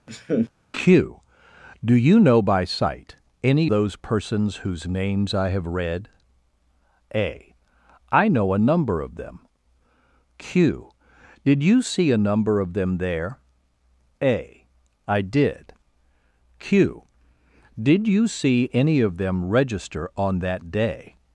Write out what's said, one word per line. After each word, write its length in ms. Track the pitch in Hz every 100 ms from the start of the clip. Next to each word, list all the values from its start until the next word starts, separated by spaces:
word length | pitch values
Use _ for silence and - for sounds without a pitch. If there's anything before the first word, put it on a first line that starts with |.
| - 220 - 233 226 _ _ -
Q. 440 | 175 175 113 - _ _ _ - - -
Do 120 | 110
you 240 | 120 123 220
know 240 | 170 117
by 200 | 104 95
sight, 520 | 92 - 95 - - - _ _
any 280 | 123 143 160
those 300 | 104 104 -
persons 600 | - 107 - 104 104 -
whose 300 | 101 87 87
names 460 | 92 98 98 101
I 160 | 101 95
have 180 | 98 82
read? 420 | 90 85 87 107 _ _ _ _ _ _ _ _ _ _
A. 400 | - 92 - - _ _ _ _ _ _
I 160 | 156 220
know 240 | 135 98
a 60 | 98
number 400 | 113 175 127 85
of 140 | 69
them. 260 | 82 - - _ _ _ _ _ _ _ _ _ -
Q. 520 | - 185 156 65 - _ _ _ - _
Did 180 | 139 139
you 220 | 156 247
see 280 | 247 - 165
a 60 | 113
number 420 | 101 107 107 104
of 140 | 92
them 240 | 92 92 90
there? 420 | 90 82 87 131 _ _ _ _ _ _ _ _
A. 420 | 139 104 - - _ _ _ _ -
I 140 | 104
did. 520 | 98 139 123 - - _ _ _ _ _ _ _ _ _
Q. 460 | - 202 117 57 _ _ _ _ _ _ _ -
Did 280 | 117 185 220
you 200 | 196 226
see 420 | - 139 123 127
any 280 | 120 147 151
of 160 | 110 87
them 320 | 95 92 90
register 600 | 113 139 98 - - 85 -
on 220 | 98 92
that 320 | 90 90 85
day? 440 | 104 110 78 - _ _